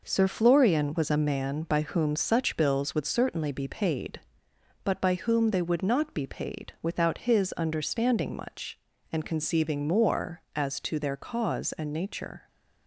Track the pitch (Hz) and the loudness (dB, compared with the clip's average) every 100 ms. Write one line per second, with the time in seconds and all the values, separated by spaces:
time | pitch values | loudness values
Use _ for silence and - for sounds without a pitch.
0 | - - 190 - 226 285 240 156 147 160 | -2 2 2 4 6 8 6 4 2 0
1 | 156 151 151 139 135 143 160 151 151 175 | 2 2 2 0 -2 -4 0 0 0 0
2 | 151 147 - 240 - - 147 139 143 156 | 0 -2 0 0 0 0 2 2 0 -4
3 | - - 254 165 151 135 135 - 196 131 | -2 0 0 0 -4 -4 -6 -2 -2 0
4 | 80 - - _ _ _ _ _ - 190 | -6 -10 -18 _ _ _ _ _ -4 0
5 | 185 180 - 226 226 196 175 170 185 254 | 0 0 0 2 2 0 0 0 2 0
6 | 311 - 135 - - - - - 165 175 | 0 -4 -6 -6 -6 -6 -12 -6 -4 2
7 | 165 156 240 220 190 - 160 156 - - | 0 0 2 2 2 -2 -2 -2 -4 0
8 | 240 226 156 - - - - - _ _ | 2 2 0 -4 -8 -10 -14 -14 _ _
9 | _ 160 151 160 147 165 156 143 147 196 | _ -6 -2 -4 0 0 0 -2 0 2
10 | 202 - 87 165 _ - 139 - - 156 | 2 2 -4 -10 _ -4 -4 -4 -4 -2
11 | 147 139 - 233 208 127 139 - 151 151 | -2 -4 -6 -2 0 -2 -4 -4 -4 -2
12 | 196 - 50 - _ _ _ _ | -4 -6 -10 -12 _ _ _ _